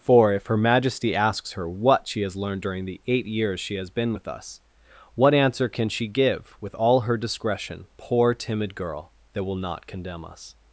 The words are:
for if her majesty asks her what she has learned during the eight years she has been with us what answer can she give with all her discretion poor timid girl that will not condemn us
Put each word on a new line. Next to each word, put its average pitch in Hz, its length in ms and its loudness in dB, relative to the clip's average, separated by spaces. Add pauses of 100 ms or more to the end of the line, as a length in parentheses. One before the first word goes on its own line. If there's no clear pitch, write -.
for 117 320 6
if 98 140 -2
her 113 100 2
majesty 117 580 2
asks 107 380 -2
her 87 160 -6
what 107 380 2
she 107 140 -4
has 95 140 -4
learned 98 280 -4
during 95 220 -6
the 92 200 -10
eight 123 220 -2
years 110 320 -2
she - 160 -6
has 95 160 -8
been 117 220 -2
with 101 180 -6
us - 320 -14 (560)
what 139 180 6
answer 135 340 4
can 110 200 -2
she - 180 -4
give 107 540 0
with 98 140 -10
all 120 260 4
her 117 160 -2
discretion 104 720 -6 (100)
poor 120 360 2
timid 107 440 -4
girl 78 340 -8 (220)
that 101 100 -4
will 95 140 -4
not 90 300 -6
condemn 87 380 -10
us - 300 -20 (180)